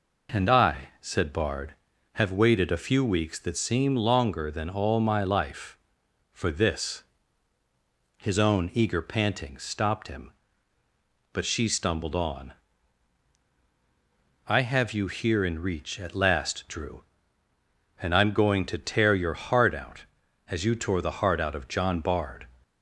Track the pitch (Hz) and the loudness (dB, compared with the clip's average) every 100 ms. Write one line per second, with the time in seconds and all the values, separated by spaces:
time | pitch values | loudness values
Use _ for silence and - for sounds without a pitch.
0 | _ _ - 104 92 127 98 71 - _ | _ _ -4 0 4 6 6 2 -14 _
1 | - - 80 82 76 71 71 - _ _ | -4 -2 -2 -2 -4 -4 -10 -16 _ _
2 | _ - 104 95 113 107 85 87 - 131 | _ -2 0 4 4 4 2 -2 0 0
3 | 127 90 80 - 90 82 - 120 139 127 | 2 0 -2 -6 -8 -6 -2 0 0 2
4 | 107 127 117 82 76 78 80 98 104 113 | 2 2 2 -2 -6 -6 -6 -2 0 2
5 | 110 107 95 98 73 - - - _ _ | 2 2 2 0 0 -8 -16 -20 _ _
6 | _ _ _ - 92 78 107 - - - | _ _ _ -6 -4 2 0 0 -8 -10
7 | _ _ _ _ _ _ _ _ _ _ | _ _ _ _ _ _ _ _ _ _
8 | _ _ - 95 107 101 85 120 107 85 | _ _ -2 2 4 4 0 0 0 0
9 | - 113 104 95 69 69 - - 107 107 | -2 0 0 -2 -12 -12 -12 -2 -2 -2
10 | - 65 60 _ _ _ _ _ _ _ | -8 -14 -16 _ _ _ _ _ _ _
11 | _ _ _ 95 - - 110 - 92 82 | _ _ _ -4 -2 0 0 0 0 -2
12 | 78 87 82 67 67 - _ _ _ _ | -2 -2 -2 -6 -12 -20 _ _ _ _
13 | _ _ _ _ _ _ _ _ _ _ | _ _ _ _ _ _ _ _ _ _
14 | _ _ _ _ - 113 123 135 117 104 | _ _ _ _ 0 0 2 0 0 -2
15 | 95 - 117 110 90 80 92 80 - - | -2 -2 0 2 0 -2 -4 -4 -8 -12
16 | 87 98 95 82 71 - - 85 69 62 | -8 2 4 4 0 -10 -12 -12 -12 -14
17 | _ _ _ _ _ _ _ _ _ _ | _ _ _ _ _ _ _ _ _ _
18 | 85 90 104 104 104 98 90 85 - - | 0 2 4 4 2 2 -2 -6 -4 2
19 | 107 98 85 76 - 123 113 71 64 - | 2 2 0 -4 0 2 2 0 -12 -18
20 | - _ _ _ - 87 101 117 - 92 | -20 _ _ _ -10 -4 -2 -2 0 0
21 | 80 - 101 82 78 73 69 98 92 90 | -2 0 0 2 -2 -6 -6 -2 0 0
22 | 85 90 73 - - _ _ _ | 0 0 -2 -12 -20 _ _ _